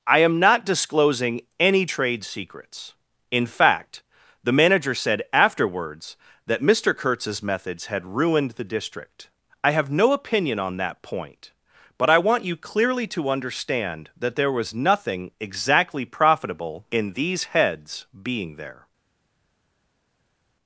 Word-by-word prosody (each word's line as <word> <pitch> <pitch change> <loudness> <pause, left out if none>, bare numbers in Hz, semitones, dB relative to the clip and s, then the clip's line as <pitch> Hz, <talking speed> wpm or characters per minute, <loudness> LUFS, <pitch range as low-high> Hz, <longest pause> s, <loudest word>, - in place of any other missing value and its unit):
"I - - +7
am 165 +1 +4
not 230 +6 +6
disclosing 145 - +1 0.2
any 190 +2 +5
trade 125 - -2
secrets. - - -12 0.4
In 120 -1 +2
fact 115 - +2 0.4
the 120 - -1
manager 155 -2 +5
said - - -1
afterwards 80 +1 +1 0.3
that - - -2
Mister - - +3
Kurtz's 105 +1 -4
methods 95 -3 -6
had 95 -3 -7
ruined 150 -4 +1
the - - -9
district. - - -9 0.3
I 145 - +4
have 150 -2 -1
no 225 - +4
opinion 210 - -1
on 95 -1 -5
that 95 -1 -5
point, - - -11 0.5
but - - +1
I 160 - +9
want 215 +5 +1
you 175 -1 -3
clearly 235 +8 -1
to 165 -10 -5
understand 120 - -4
that 120 -1 -5
there 140 -1 +1
was 115 -3 -4
nothing 125 - -1
exactly 125 - +1
profitable 110 - 0
in 110 -3 -1
these 175 - -2
heads 75 0 -1 0.2
being 100 -11 -6
there. - - -15
135 Hz, 135 wpm, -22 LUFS, 105-170 Hz, 0.5 s, I